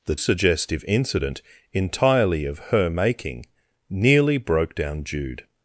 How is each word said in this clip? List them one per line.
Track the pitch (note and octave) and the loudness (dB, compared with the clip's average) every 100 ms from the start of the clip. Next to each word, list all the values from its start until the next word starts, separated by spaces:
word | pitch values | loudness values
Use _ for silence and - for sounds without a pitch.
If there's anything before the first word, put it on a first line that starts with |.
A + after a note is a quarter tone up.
| - | -4
The | |
suggestive | D#2 - F2+ F#2 E2 - D#2+ - | -4 0 2 2 2 -2 -6 -2
incident, | A2 C3+ F#2+ C#2 C2+ _ - _ | -2 0 -2 -4 -8 _ -20 _
entirely | F#2+ F#2 - C3+ C3 G2+ E2 | -4 -4 2 4 4 2 0
of | C#2+ D2 - | -2 -6 0
her | A2+ F2 | 0 2
making, | E2+ G#2 B2 - A#1+ - _ _ _ _ | 0 -2 -2 -8 -12 -16 _ _ _ _
nearly | F#2+ A#2+ C#3+ C#3+ C#3+ | 0 4 6 4 -2
broke | - D#2+ E2 | 0 0 0
down | - D2+ D2+ | -2 -6 -6
Jude. | D2 D2 C#2 B1 _ _ | -6 -6 -6 -10 _ _